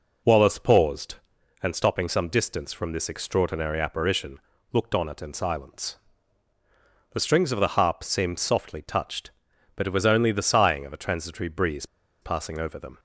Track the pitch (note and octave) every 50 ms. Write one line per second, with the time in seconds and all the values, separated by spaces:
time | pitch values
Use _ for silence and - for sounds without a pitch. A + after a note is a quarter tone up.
0 | _ _ _ _ _ A#2+ A2+ G#2+ G#2 G2+ - - _ - A#2 G2 D#2+ D2+ C#2 -
1 | - - - - _ _ _ _ _ _ _ _ - F2+ E2 - - G#2 - -
2 | F2+ E2+ - G2+ F2 E2 E2 A#2 - - - E2+ C#2+ - - - F2+ E2+ D#2+ D#2+
3 | - - D#2+ - - - - F#2+ F2+ E2+ E2+ E2 D#2+ D#2 D#2 D#2+ D#2 D2 _ D#2+
4 | D#2+ F#2 F#2+ - - C#2+ C2+ - _ _ _ _ _ _ - A#2+ - _ - F#2
5 | E2+ D2+ D2 - - D2+ - - G2+ F2 E2 C#2+ C2+ - _ - - - - _
6 | _ _ _ _ _ _ _ _ _ _ _ _ _ _ _ _ _ _ _ _
7 | _ _ _ - - - D3+ E3+ F#3 C3+ B2+ G2+ G2 E2+ - - F#2+ E2+ - -
8 | - - - - F#2 F2 F2 - - - A#2+ A2 - - - D#2 - - - F#2
9 | D2+ - - - _ - _ _ _ _ _ _ _ _ _ - G2 F#2+ F#2 F#2+
10 | F2+ A2 A2 A2+ A#2 A2+ G#2 G2+ - - - A2+ G2+ F2+ D#2 C#2+ C#2 C#2 C#2+ -
11 | - - F2+ E2 D#2 E2+ - - F#2 E2+ D#2+ F2+ F#2 E2 D2 C#2 - _ _ _
12 | _ _ _ _ _ - F2 D#2+ - - D#2+ D#2 D#2+ D#2 - D2 D2 C2+ C2 _